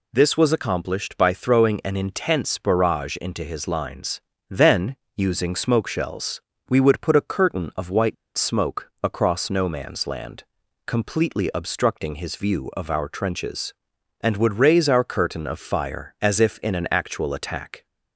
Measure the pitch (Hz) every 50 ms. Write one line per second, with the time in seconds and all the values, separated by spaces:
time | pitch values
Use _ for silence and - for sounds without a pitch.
0 | _ _ - 120 147 - - - 160 143 151 - - 117 95 87 85 92 92 98
1 | - - - - 95 90 90 - - 123 123 117 113 110 107 - - 98 98 98
2 | 95 98 - - - - 165 147 - - - - - 104 92 90 92 87 82 76
3 | 71 73 - - - 92 85 - 80 78 82 76 - 87 85 80 73 64 - -
4 | - - - - _ _ _ _ _ _ 101 95 147 165 123 90 90 117 135 _
5 | _ _ _ - 98 95 87 - 90 87 90 - - - 123 117 101 - - -
6 | 69 - 85 104 - - - - _ _ _ _ _ _ 127 135 131 139 131 -
7 | - - 151 147 - _ - - 190 180 - 92 85 76 - - 87 87 92 107
8 | 113 113 82 _ _ _ _ - - - 117 110 90 71 - - - _ _ _
9 | - 95 - - 110 92 85 - - - 98 95 95 87 80 71 67 - - -
10 | - - 67 62 57 58 50 - - _ _ _ _ _ _ _ _ - - 117
11 | 113 - - 160 170 160 - 110 95 - - 87 85 - - - 123 117 - _
12 | - 78 73 73 85 82 - - 98 104 98 76 65 - - - 87 78 78 76
13 | 73 73 - - 104 95 87 - - 62 - - - - _ _ _ _ _ _
14 | _ _ _ _ - 113 107 101 110 113 101 104 131 151 165 175 151 143 131 123
15 | 123 - - 104 87 82 - 82 78 65 76 - - - 101 82 73 69 69 67
16 | 71 - _ _ 107 104 101 98 113 104 - - - 110 95 87 85 - - 90
17 | 82 - - - 80 71 69 71 - - 80 80 80 - - - _ _ _ _
18 | _ _ _